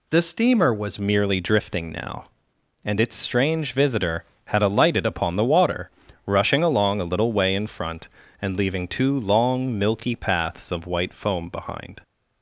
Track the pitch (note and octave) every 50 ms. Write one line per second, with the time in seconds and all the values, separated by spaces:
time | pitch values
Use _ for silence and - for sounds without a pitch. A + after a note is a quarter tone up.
0 | _ _ - E3 E3+ - - - A3+ B3 B3+ A3 F3+ C3 A2+ G#2 G#2 G2+ - -
1 | G2 G2+ G#2 G#2 G#2 G2+ G2 F#2+ F2 - G#2+ G#2 - - - F2 E2 E2 D#2+ -
2 | - - - - - _ _ _ _ _ _ _ _ _ _ _ _ G#2 G#2 G2
3 | A2 - - - - - - B2 C3+ D3+ D#3+ D#3+ D3+ B2+ - C3 C#3+ C#3+ A#2+ G#2
4 | F2+ E2+ E2 E2+ - _ _ _ _ - - G#2 G#2 G2 G2+ A#2 C#3+ E3+ C#3 G#2+
5 | E2 - - - - E2+ E2+ G2+ A2 B2 D3 F3+ F#3 - - - E2+ - _ _
6 | _ - - _ _ - G2 G2 G2+ - - C#3+ E3+ E3+ C#3 G#2+ G2+ G2 G2+ G#2
7 | F2+ E2+ F2+ F2+ A2 A#2+ A2 G2+ F#2+ F#2+ F#2+ G2 G#2+ G#2 - - F2 E2 E2 E2
8 | - - _ - - - _ _ G2+ G2 F#2 F#2 G2+ F#2+ F2+ F#2 F2+ F2 - -
9 | C3 C3+ C#3 C#3 G#2+ F#2+ G2+ A2+ A#2+ B2+ B2+ B2+ B2+ C3 A#2 G2+ G2+ G#2+ A2+ -
10 | - B2+ A#2 - - - F#2 E2+ E2 E2 - - - - F2+ E2+ E2 F2+ F2 F2
11 | F#2 F2+ - - - G#2+ F#2+ F2 E2+ E2+ - - - - E2 - - - G2+ -
12 | _ _ _ _ _ _ _ _